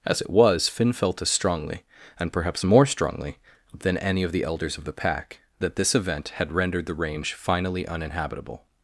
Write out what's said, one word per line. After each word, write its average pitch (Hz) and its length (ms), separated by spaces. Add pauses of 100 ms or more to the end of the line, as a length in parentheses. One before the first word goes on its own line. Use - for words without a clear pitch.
As - 160
it - 80
was, 98 380
Finn 120 260
felt - 280
as 90 80
strongly, 85 540 (360)
and 85 140
perhaps 85 320
more 117 220
strongly 73 520 (360)
than 92 240
any 92 260
of 85 80
the 87 120
elders 80 340
of 78 60
the 76 100
pack, - 460 (200)
that 90 160
this - 180
event 87 420
had 78 160
rendered 87 340
the 85 80
range 76 400
finally 92 520
uninhabitable. 78 800 (200)